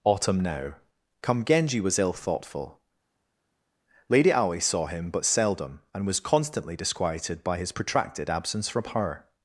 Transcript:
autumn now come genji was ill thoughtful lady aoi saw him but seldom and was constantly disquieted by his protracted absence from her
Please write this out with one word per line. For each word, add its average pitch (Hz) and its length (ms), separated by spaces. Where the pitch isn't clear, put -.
autumn 98 360
now 73 360
come 120 240
genji 151 340
was 95 200
ill 92 140
thoughtful - 680
lady 147 240
aoi 95 280
saw 85 260
him 85 240
but 85 160
seldom 87 560
and 98 120
was 95 140
constantly 147 560
disquieted 82 680
by 87 140
his 90 140
protracted - 600
absence 82 380
from 117 160
her 101 320